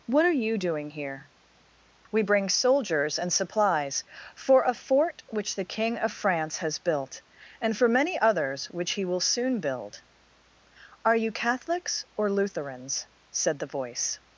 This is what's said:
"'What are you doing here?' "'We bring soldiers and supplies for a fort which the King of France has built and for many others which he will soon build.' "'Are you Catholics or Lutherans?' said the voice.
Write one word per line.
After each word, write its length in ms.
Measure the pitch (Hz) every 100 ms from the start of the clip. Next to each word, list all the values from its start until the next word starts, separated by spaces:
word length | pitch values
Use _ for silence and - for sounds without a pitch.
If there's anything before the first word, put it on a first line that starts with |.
| -
"'What 180 | 277
are 60 | 349
you 240 | 302 220 220
doing 320 | 180 151 147
here?' 420 | 147 139 139 135 _ _ _ _ _ _ _ _
"'We 100 | 220
bring 260 | 196 202 196
soldiers 680 | - 247 277 233 156 151 -
and 140 | 175
supplies 720 | - 185 214 208 160 143 - - - -
for 300 | - - 269
a 100 | -
fort 520 | 233 - 269 330 - -
which 300 | 214 208 -
the 80 |
King 320 | 180 - 226 240
of 140 | 202
France 460 | - 202 170 156 -
has 200 | 160 156
built 420 | 180 151 135 - _ - - -
and 180 | 220 220
for 120 | 240
many 280 | 240 320 370
others 500 | 226 180 139 139 -
which 260 | 175 175
he 120 | -
will 140 | 185 180
soon 400 | - - 254 240
build.' 440 | 151 127 104 - _ _ _ _ _ _ _ - - -
"'Are 120 | 226 226
you 160 | 220
Catholics 720 | 214 233 254 - 349 - - -
or 160 | - 208
Lutherans?' 760 | 202 196 175 139 127 135 - - _ _
said 300 | - 165 147
the 80 | 151
voice. 540 | 143 127 120 - - _